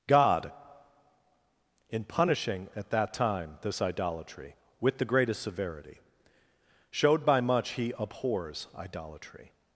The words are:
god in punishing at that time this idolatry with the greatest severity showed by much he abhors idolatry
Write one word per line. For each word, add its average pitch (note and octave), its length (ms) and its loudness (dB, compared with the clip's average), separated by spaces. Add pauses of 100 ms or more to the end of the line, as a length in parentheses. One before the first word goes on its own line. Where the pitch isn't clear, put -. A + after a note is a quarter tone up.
god B2+ 440 6 (1400)
in A2 140 -4
punishing A#2 720 -2
at G#2 160 -8
that G#2+ 220 0
time F2+ 480 -2
this G2+ 200 -4
idolatry E2+ 720 -4 (240)
with C3 180 2
the C3 80 0
greatest A#2 360 2
severity E2+ 580 -6 (880)
showed D3 360 2
by C3+ 160 6
much A#2+ 300 2
he A#2+ 260 -4
abhors G2 800 -4
idolatry D#2+ 760 -12 (240)